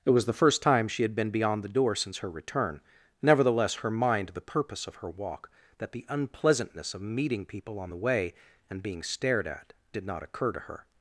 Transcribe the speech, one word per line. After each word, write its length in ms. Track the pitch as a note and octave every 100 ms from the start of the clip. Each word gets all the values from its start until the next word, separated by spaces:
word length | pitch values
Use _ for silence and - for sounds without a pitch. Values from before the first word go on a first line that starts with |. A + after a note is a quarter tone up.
It 80 | -
was 140 | B2
the 160 | G#2+ G#2+
first 220 | D#3 -
time 240 | D3+ B2+ A2
she 160 | -
had 100 | A2+
been 160 | G#2+ A2
beyond 340 | A2 A2 G#2+
the 60 | G2+
door 260 | A2 B2+
since 220 | G2+ G2+ F#2
her 140 | G2
return; 500 | D#2+ - C#3 G2+ D2 _ _ _ _
nevertheless 540 | C#3+ D3 B2+ A#2 G#2
her 160 | - A2
mind 380 | A2+ B2 G#2+ F2+
the 120 | F2+
purpose 460 | - D#3 C#3+ G2+ -
of 80 |
her 160 | - F2+
walk, 400 | F2 G2 D2+ - _ _ _
that 140 | A2
the 160 | A#2+ -
unpleasantness 880 | C#3+ C#3 - D#3 D3 G#2 E2 -
of 80 | F#2+
meeting 420 | G#2 A#2 D3 G#2+
people 320 | F#2 G#2 - G#2
on 140 | F2+
the 80 | F2
way, 360 | A#2 A#2+ F2 - - _ _
and 140 | F#2+
being 200 | G2+ F2
stared 440 | - - C3 A#2 D#2+
at, 260 | - - - _
did 120 | A2
not 180 | F#2+ E2+
occur 300 | - - B2+
to 60 | -
her. 260 | - D#2 - _